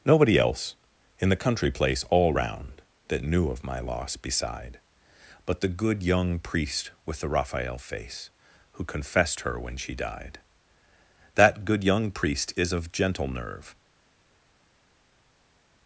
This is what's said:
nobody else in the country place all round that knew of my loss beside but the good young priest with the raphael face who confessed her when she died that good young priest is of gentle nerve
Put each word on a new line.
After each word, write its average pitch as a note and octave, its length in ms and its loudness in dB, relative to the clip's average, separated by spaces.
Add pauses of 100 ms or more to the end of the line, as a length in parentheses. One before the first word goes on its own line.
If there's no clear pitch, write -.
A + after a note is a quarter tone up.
nobody C3+ 340 8
else - 400 0 (420)
in F#2 100 2
the F#2+ 140 2
country A2+ 260 2
place C2+ 400 0
all F2 240 4
round B1 520 -4 (260)
that C2 160 -2
knew E2 240 2
of B1 160 -6
my C2 160 -6
loss A#1+ 340 -8
beside A#1 640 -8 (680)
but F2+ 140 -2
the G2 100 0
good G#2 360 -2
young F2+ 340 2
priest - 540 -6 (120)
with D#2 140 -6
the D2+ 100 -6
raphael B1+ 500 -2
face - 520 -12 (420)
who - 120 -8
confessed - 560 -2
her A#1+ 180 -6
when B1 180 -8
she C2 180 -8
died A#1 440 -10 (960)
that G#2 300 6
good G#2 180 2
young G2 300 2
priest - 440 -2
is E2+ 140 0
of E2 220 -4
gentle E2 360 0
nerve A#1 460 -10 (2000)